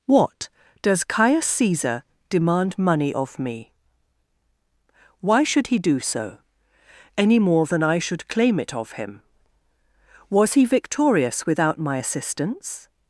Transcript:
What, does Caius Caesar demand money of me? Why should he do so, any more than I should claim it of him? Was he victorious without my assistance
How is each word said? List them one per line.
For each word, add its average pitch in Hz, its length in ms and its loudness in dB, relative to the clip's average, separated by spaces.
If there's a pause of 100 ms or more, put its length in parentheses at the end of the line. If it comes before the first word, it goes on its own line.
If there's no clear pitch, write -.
What, - 440 2 (320)
does 190 220 0
Caius 269 420 2
Caesar 151 580 0 (260)
demand 180 480 0
money 160 360 0
of 131 260 -6
me? 117 340 -8 (1500)
Why 214 220 2
should - 240 0
he 240 120 0
do 156 200 0
so, 110 400 -8 (760)
any 214 240 4
more 165 260 2
than 165 160 -2
I 160 160 2
should - 300 -6
claim 226 320 0
it - 140 -8
of 113 180 -8
him? 101 300 -12 (1080)
Was 202 240 2
he 262 120 6
victorious 233 800 0
without 156 320 0
my 143 200 -4
assistance - 920 -8 (220)